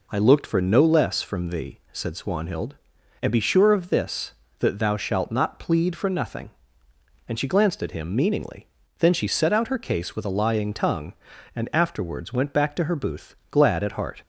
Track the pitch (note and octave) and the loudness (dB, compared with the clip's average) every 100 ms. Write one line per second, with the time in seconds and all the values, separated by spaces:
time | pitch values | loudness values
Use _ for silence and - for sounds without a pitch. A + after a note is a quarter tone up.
0 | _ G2+ G#2+ C#3+ - G2 F2+ A2 D#3+ D#3+ | _ 2 6 6 4 -2 4 4 4 4
1 | G2 - - F#2 F2 E2+ C#2 - _ - | 0 -4 -6 -6 -4 -4 -6 -12 _ -8
2 | F#2 E2 - E2 E2+ E2 A#2 - _ _ | -8 -6 -6 -4 -4 -6 -8 -10 _ _
3 | _ _ G#2+ A2+ - F#3 G#3 G#3 F3 C#3 | _ _ 0 0 2 4 4 4 2 0
4 | F2 - - _ _ _ A2+ G2+ G#2+ G#2 | 0 -8 -10 _ _ _ 0 2 -2 -2
5 | - G2+ - A2+ D3+ - - E3 F3 E3+ | 0 -2 0 0 -2 -4 0 2 2 -2
6 | F#3+ F3+ B2 - C#2+ _ _ _ _ _ | -2 -2 -4 -8 -14 _ _ _ _ _
7 | _ _ - A#2 C3+ F#3+ G#3+ - E2+ F2+ | _ _ -8 -6 0 2 2 0 -6 -4
8 | D#2+ G#2+ F3+ C#3 - - - _ _ _ | -2 0 0 0 -6 -14 -20 _ _ _
9 | E3+ F3 G#2 - D#3+ G#3 A#3 B3+ - F#2 | 2 2 -2 0 2 2 -2 -6 -2 -4
10 | E2+ - G2 F#2+ A2 A2 G#2 G2+ F#3 F#2 | -2 -6 -4 0 0 0 -2 -2 -2 -2
11 | D2+ - - - - A#2+ - D#3 E3+ - | -6 -14 -20 -20 -12 -8 -2 0 0 -2
12 | E2+ D2 E2+ A#2+ C#3+ D3 D3 - D#3+ D#3+ | -6 -6 -4 -2 0 0 0 -2 -2 -2
13 | F2+ C#2+ - - _ C#3+ C#3 F2 G2+ - | -2 -6 -12 -20 _ 4 4 4 -2 -2
14 | D2+ - | -6 -6